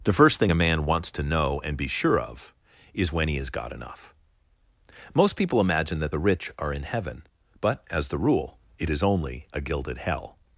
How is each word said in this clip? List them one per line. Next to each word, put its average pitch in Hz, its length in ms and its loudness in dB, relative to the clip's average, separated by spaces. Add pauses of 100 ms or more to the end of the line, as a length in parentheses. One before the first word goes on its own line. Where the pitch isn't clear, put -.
The 104 100 2
first 151 260 6
thing 104 120 4
a 85 60 4
man 82 300 2
wants 82 280 0
to 73 120 -4
know 73 400 0
and 76 120 -4
be 69 120 -4
sure 120 320 2
of - 340 -12 (400)
is 82 180 0
when 82 140 0
he 76 120 -2
has - 120 -6
got 58 220 -8
enough. - 420 -14 (960)
Most 196 220 4
people 104 260 2
imagine 82 380 0
that 76 140 -2
the 76 100 -4
rich 92 380 0
are 73 160 -4
in 71 100 -6
heaven, 76 460 -8 (340)
but, 117 300 0
as 78 160 -2
the 76 100 -4
rule, 90 400 0 (220)
it 82 100 -2
is 78 140 0
only 73 500 0
a 73 80 -4
gilded 67 380 -6
hell. - 380 -6 (200)